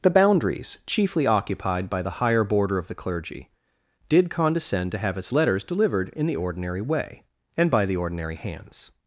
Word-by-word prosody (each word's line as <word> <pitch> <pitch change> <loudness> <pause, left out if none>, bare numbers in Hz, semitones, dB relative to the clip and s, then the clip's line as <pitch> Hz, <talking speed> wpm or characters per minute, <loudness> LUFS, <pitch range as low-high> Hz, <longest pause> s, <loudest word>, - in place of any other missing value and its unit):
The 185 - +7
Boundaries, 195 +2 +3
chiefly 195 - +1
occupied 95 -3 0
by 95 - -2
the 90 -2 -6
higher 115 -2 +4
border 100 -2 +1
of 90 - -8
the - - -9
clergy, 85 -3 -7 0.6
did 175 +2 +5
condescend 155 - 0
to - - -3
have 95 -3 -3
its 95 +5 -6
letters 125 -9 +2
delivered 180 - +1
in 150 - -3
the 160 -3 -1
ordinary 90 +1 -4
way, 150 +8 -3 0.3
and 170 +1 +4
by 110 -8 +3
the 95 -1 -1
ordinary 85 -2 -4
hands. - - -11
100 Hz, 180 wpm, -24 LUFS, -, 0.6 s, The